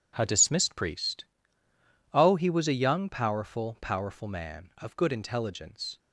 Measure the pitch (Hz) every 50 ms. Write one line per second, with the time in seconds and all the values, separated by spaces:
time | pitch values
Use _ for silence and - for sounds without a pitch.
0 | _ _ - - 113 101 107 - - - 147 180 - - - - 104 82 78 -
1 | - - - - - _ _ _ _ _ _ _ _ _ _ _ _ _ _ _
2 | _ _ - 139 156 180 202 165 170 180 165 170 156 156 139 123 127 131 147 185
3 | 196 196 - - 120 110 107 107 104 - - 117 110 113 110 _ - - 104 95
4 | 98 98 - - 113 101 98 87 82 80 78 78 87 - _ - - 113 - -
5 | 175 160 135 110 104 - - 120 113 104 87 - 80 85 - - - - - _
6 | _ _